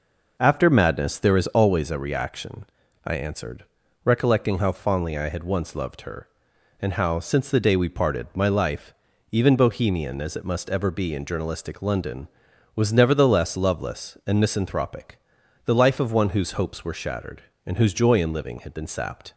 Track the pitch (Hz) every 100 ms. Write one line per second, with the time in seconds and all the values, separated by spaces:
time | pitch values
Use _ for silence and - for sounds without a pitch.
0 | _ _ _ _ 120 143 175 127 85 71
1 | 71 - 104 95 87 113 107 87 71 73
2 | 71 67 64 - - - - _ _ _
3 | - 78 73 - 57 62 _ _ _ _
4 | - 120 123 110 - 95 95 90 104 92
5 | 85 76 76 80 82 90 82 - 65 -
6 | - 53 - _ _ _ _ _ 98 87
7 | 87 85 - 143 - 131 104 95 87 -
8 | 85 64 60 92 101 101 85 73 - _
9 | _ _ _ 113 131 127 120 - 113 90
10 | 69 67 78 - 90 90 - 92 95 85
11 | 87 71 71 85 80 80 - - 98 101
12 | 78 64 78 _ _ _ _ - 107 117
13 | 123 139 135 95 82 95 95 80 64 -
14 | - - - 104 107 104 92 82 67 78
15 | - _ _ _ _ _ - 117 127 -
16 | 123 113 101 101 87 - 90 - 82 80
17 | - 58 - - _ _ - 87 113 92
18 | 117 113 82 80 64 60 - 78 78 -
19 | 53 - -